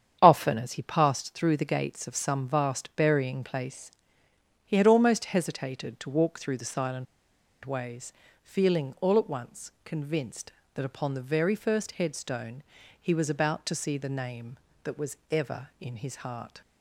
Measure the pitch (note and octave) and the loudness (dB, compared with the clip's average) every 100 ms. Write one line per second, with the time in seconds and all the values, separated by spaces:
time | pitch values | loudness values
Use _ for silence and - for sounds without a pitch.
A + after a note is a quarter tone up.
0 | _ _ F3 D3 - A2+ B2 - - - | _ _ 10 10 2 -2 -4 -8 -4 4
1 | D3 C3 - - E3 D3 D3+ C#3+ C#3 - | 4 2 -8 -2 0 2 0 -2 -2 -8
2 | - - - C#3 B2+ D3+ C#3 B2+ - - | -8 -4 -2 -2 0 0 0 -4 -8 2
3 | D#3 D3 B2+ C3 B2 C3 B2+ - - _ | 4 4 0 -6 -6 -6 -6 -10 -20 _
4 | _ _ _ _ _ _ _ G3 G#3 A3+ | _ _ _ _ _ _ _ 6 8 8
5 | A#3 A3 - F#3+ D#3+ - C3+ C3 B2+ A2+ | 6 2 2 0 0 -6 -8 -6 -10 -8
6 | - C#3+ E3 - - B2+ A#2+ - C3 B2+ | -2 2 2 0 -6 -4 -4 -4 -4 -4
7 | B2+ _ _ _ _ _ C3+ C3+ B2 A#2+ | -10 _ _ _ _ _ -8 -6 -6 -12
8 | - _ - _ _ - F#3+ F3 C3+ - | -16 _ -20 _ _ 2 4 4 0 -2
9 | F#3 G#3+ G#3+ C3+ A#2+ - - _ - D#3+ | 4 4 2 -8 -8 -16 -20 _ -8 -8
10 | C#3+ D#3+ A#2 - - _ _ - C3+ - | -2 -4 -4 -12 -16 _ _ -8 -8 -4
11 | C#3+ C3+ B2+ D#3 E3+ G#3+ - G#3+ - - | -4 -4 -2 0 0 0 0 -2 -4 -4
12 | E3+ - - B2 A#2 B2+ - - - _ | -4 -4 -6 -6 -6 -12 -18 -20 -20 _
13 | - D#3+ D3 D3 D3+ D#3+ - E3 - C#3+ | -2 0 0 2 0 0 -4 -4 -4 -4
14 | C#3 C3+ B2+ A#2+ A#2 C3 _ _ - C3+ | -4 -4 -6 -10 -12 -16 _ _ -10 -6
15 | C#3+ - _ D#3 C3+ - C3+ _ B2 A#2 | -8 -8 _ -2 -2 -8 -12 _ -12 -8
16 | C3 - C3 A#2+ A#2 - _ _ | -10 -8 -10 -10 -12 -18 _ _